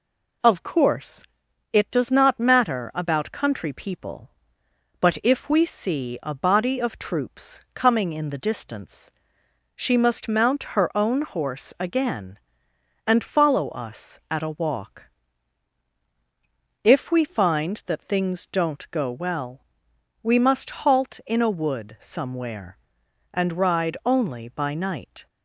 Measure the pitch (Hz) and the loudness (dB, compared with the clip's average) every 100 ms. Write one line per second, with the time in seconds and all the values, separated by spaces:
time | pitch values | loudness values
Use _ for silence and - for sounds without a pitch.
0 | _ _ _ _ 240 185 - 339 247 127 | _ _ _ _ 4 4 -2 2 2 2
1 | - - - _ _ _ _ 214 208 247 | -6 -16 -20 _ _ _ _ 0 2 0
2 | 247 262 269 247 240 254 196 127 120 - | 2 4 4 4 2 4 2 -4 -4 -6
3 | 175 156 151 - 285 277 156 - - 180 | -2 -2 -2 -2 -2 0 -4 -6 -8 -6
4 | 98 67 110 _ _ _ _ _ _ _ | -8 -10 -14 _ _ _ _ _ _ _
5 | 175 - 240 254 - 311 330 - - 151 | 2 4 2 2 2 2 2 -2 -4 -2
6 | 123 120 151 139 180 208 240 262 233 - | -4 -6 -8 -2 2 4 2 -2 -4 -6
7 | - 165 127 - - - _ - 254 233 | -4 -4 -4 -10 -16 -16 _ 0 2 2
8 | 185 156 156 139 214 220 - 104 98 - | -2 -4 -4 -2 -4 -4 -8 -12 -12 -18
9 | - _ _ _ _ _ _ - - 240 | -20 _ _ _ _ _ _ -8 0 4
10 | 240 233 - 214 240 285 - - 180 208 | 4 2 -2 2 2 0 -2 0 0 2
11 | 214 262 302 175 139 127 - - 180 254 | 0 0 -2 -4 -4 -4 -12 -8 -4 -2
12 | 262 117 92 98 _ _ _ _ _ _ | -2 -4 -8 -16 _ _ _ _ _ _
13 | - 226 - - 294 247 135 123 117 - | 0 0 2 4 4 4 0 -6 -10 -10
14 | - - _ 156 156 151 160 120 117 - | -16 -18 _ -4 -4 -2 -2 -2 -6 -18
15 | - _ _ _ _ _ _ _ _ _ | -20 _ _ _ _ _ _ _ _ _
16 | _ _ _ _ _ _ _ _ 208 277 | _ _ _ _ _ _ _ _ 4 4
17 | - 330 302 - 180 156 156 214 - 165 | 6 2 2 2 2 2 -2 -6 -4 -6
18 | - 196 190 180 - 196 165 143 - 165 | -2 -2 0 -4 -4 -2 -2 -4 -6 -4
19 | 131 123 180 165 127 131 _ _ _ _ | -4 -4 -6 -4 -6 -12 _ _ _ _
20 | _ _ 220 240 254 269 - - 294 262 | _ _ 0 4 4 2 -4 0 2 2
21 | 262 - - 226 233 175 156 127 107 110 | 0 -10 -4 0 0 0 -2 -2 -8 -16
22 | - - 131 127 123 107 90 - _ _ | -10 -6 -6 -6 -6 -8 -10 -18 _ _
23 | _ _ _ - 180 170 185 170 165 165 | _ _ _ -2 -2 0 2 2 -2 -2
24 | - 262 202 120 117 - 143 151 190 151 | 0 2 0 -4 -10 -4 -4 -2 -4 -6
25 | - - - _ | -10 -20 -20 _